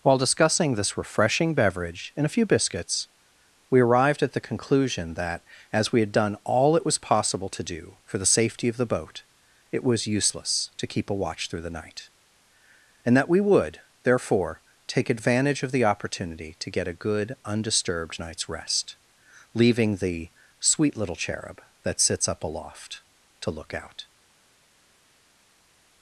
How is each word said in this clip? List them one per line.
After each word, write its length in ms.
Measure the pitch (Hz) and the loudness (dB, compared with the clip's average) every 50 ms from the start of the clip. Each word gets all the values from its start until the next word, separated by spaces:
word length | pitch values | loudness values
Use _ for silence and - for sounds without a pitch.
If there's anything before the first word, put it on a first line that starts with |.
| _ | _
While 140 | 139 135 | 4 4
discussing 560 | 127 131 - - - 160 160 - - 175 147 123 | 4 2 0 4 4 4 4 4 2 2 0 0
this 240 | 104 101 - - | 0 -2 -2 -4
refreshing 560 | - 87 - - - 104 110 - - 170 165 156 | -6 -8 -2 2 4 4 4 4 2 0 2 2
beverage 580 | 139 113 95 87 90 87 85 85 - - - _ | 4 2 2 2 0 -8 -8 -8 -12 -16 -12 _
and 100 | - 143 | -2 -2
a 100 | 151 - | 0 2
few 120 | 233 226 | 0 2
biscuits, 600 | 196 147 110 - - - 90 85 - - - - _ _ _ _ _ _ _ _ _ _ _ _ _ | 4 4 2 2 -2 -4 -6 -6 -4 -6 -6 -6 _ _ _ _ _ _ _ _ _ _ _ _ _
we 120 | 131 127 | 6 6
arrived 420 | 123 117 120 123 131 143 147 - 147 | 6 8 6 6 6 4 2 0 -2
at 100 | 131 - | -2 -2
the 80 | 123 | -6
conclusion 720 | - - 117 101 - - 143 135 135 123 - - 85 82 80 | -6 -4 -8 -8 0 2 2 2 2 2 -2 -6 -6 -6 -6
that 300 | 85 87 85 85 85 _ _ - - - _ | -6 -4 -4 -4 -8 _ _ -20 -20 -12 _
as 200 | - 110 107 - | 0 0 0 2
we 80 | - 120 | 2 2
had 120 | 110 104 | 2 4
done 260 | 104 120 107 104 101 - _ | 2 2 2 2 -2 -6 _
all 320 | - 117 123 135 147 160 | 0 2 4 4 6 4
it 100 | 165 - | 4 2
was 120 | 156 143 | 0 -2
possible 520 | - - - 117 107 104 - - 95 95 98 | -2 0 2 2 2 2 0 -2 -4 -6 -8
to 140 | - - 90 | -8 -8 -8
do 340 | 95 90 80 80 95 - _ _ | -8 -8 -10 -12 -16 -20 _ _
for 140 | - - | -8 -6
the 80 | 101 95 | 0 2
safety 420 | - - 117 113 110 - - - | 2 4 4 2 0 0 -2 -2
of 100 | 120 113 | -2 0
the 100 | 123 123 | 0 -2
boat, 360 | 110 110 85 80 - - - _ _ _ _ _ _ _ _ _ _ | -2 -2 -4 -4 -10 -16 -20 _ _ _ _ _ _ _ _ _ _
it 120 | - - - | -6 -2 2
was 240 | 131 117 104 - | 2 0 2 0
useless 640 | 107 104 101 - - - 80 - - - - - - _ | -2 -2 0 0 0 -2 -2 -6 -4 -4 -4 -4 -6 _
to 100 | - - | -10 -8
keep 240 | - - 110 104 - | -4 -4 -4 -4 -2
a 40 | 104 | -4
watch 340 | 98 92 80 82 - - - | -4 -2 -4 -4 -6 -8 -8
through 120 | - 85 | -8 -8
the 80 | 82 85 | -8 -8
night, 400 | 82 80 73 - _ - - - _ _ _ _ _ _ _ _ _ _ _ _ _ _ _ _ _ _ _ | -10 -10 -14 -14 _ -18 -18 -18 _ _ _ _ _ _ _ _ _ _ _ _ _ _ _ _ _ _ _
and 100 | 120 120 | 2 4
that 140 | 135 139 - | 4 4 4
we 100 | 170 190 | 2 2
would, 400 | 208 208 190 135 85 76 - - _ _ _ _ | 4 4 4 4 4 0 -8 -14 _ _ _ _
therefore, 600 | _ 127 123 127 - - 127 101 87 80 82 - _ _ _ _ _ | _ 2 2 2 2 0 0 0 0 -2 -6 -12 _ _ _ _ _
take 220 | - - 135 117 - | -2 -2 -2 0 0
advantage 520 | 120 113 - 131 120 127 135 143 139 - | -2 0 2 2 2 4 2 2 0 -2
of 100 | - 127 | -4 -2
the 140 | 135 131 117 | 0 2 4
opportunity 720 | 107 101 - - 92 - - 101 85 80 82 80 78 78 _ | 2 2 0 -4 -10 -6 -6 -8 -8 -8 -10 -12 -14 -12 _
to 120 | - 95 | -12 -6
get 160 | 92 101 90 | -4 -4 -4
a 60 | 90 85 | -4 -8
good 420 | - - 107 107 104 104 107 127 _ _ | -6 -4 -2 -2 -2 -2 -4 -8 _ _
undisturbed 760 | 104 104 107 107 110 - - - - 87 85 82 80 - | -6 -4 -4 -2 0 -2 -2 -2 -2 -4 -4 -6 -8 -10
night's 300 | - 85 82 80 - - | -10 -10 -10 -10 -10 -10
rest, 480 | - 82 80 - - - - - - - _ _ _ _ _ _ _ - - - _ _ | -10 -10 -10 -6 -4 -4 -4 -4 -8 -16 _ _ _ _ _ _ _ -20 -20 -20 _ _
leaving 440 | 110 120 120 113 120 113 107 101 | 4 4 4 4 4 0 0 0
the 340 | 90 101 92 87 82 82 - _ _ _ _ _ _ | -2 -2 -4 -4 -6 -8 -12 _ _ _ _ _ _
"sweet 360 | - - - - 156 143 - | -2 -2 0 2 0 0 0
little 200 | 113 104 90 82 | -4 -6 -6 -6
cherub 440 | - - - - - - - 92 - - _ _ _ _ | -8 -6 -8 -8 -8 -10 -16 -16 -20 -20 _ _ _ _
that 160 | 98 - - | -6 0 2
sits 300 | - - 101 - - - | 2 2 2 0 -2 -4
up 160 | 85 - - | -4 -4 -6
aloft" 580 | 82 78 80 78 73 - - - - - - _ _ _ _ _ _ _ _ | -8 -8 -8 -10 -12 -16 -18 -16 -16 -16 -18 _ _ _ _ _ _ _ _
to 100 | - 101 | -8 -6
look 240 | 80 78 76 _ - | -6 -6 -10 _ -10
out. 320 | 78 - - - - - _ _ _ _ _ _ _ _ _ _ _ _ _ _ _ _ _ _ _ _ _ _ _ _ _ _ _ _ _ _ _ _ _ _ _ _ _ _ _ | -10 -10 -12 -20 -20 -20 _ _ _ _ _ _ _ _ _ _ _ _ _ _ _ _ _ _ _ _ _ _ _ _ _ _ _ _ _ _ _ _ _ _ _ _ _ _ _